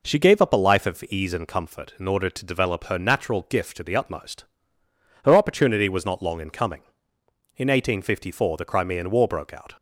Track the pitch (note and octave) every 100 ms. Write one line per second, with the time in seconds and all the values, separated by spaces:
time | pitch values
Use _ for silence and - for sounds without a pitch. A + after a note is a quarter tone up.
0 | - D3+ F3 G#3 F#3 G#2+ F#2+ G2+ G2 E2+
1 | - G2 F#2 F2 E2 F#2+ E2 - C#2 -
2 | F#2+ G2 F#2 - - F2+ F#2 E2+ - F#2
3 | F#2+ C#3 - G#2 - A#2+ - - E2+ G#2
4 | - E2 - - _ _ _ _ _ _
5 | _ _ C3+ F#3 G#3 - C3+ G#2+ G2+ F#2
6 | F#2+ F2+ F2 E2 D#2 - G#2 D2 _ _
7 | _ _ _ _ _ - C3 C3+ B2 G2+
8 | - G2+ F#2+ - G2 D#2 E2+ G2 F2+ F2+
9 | F2 A#2 A#2 D#2+ C#2+ C#2+ - -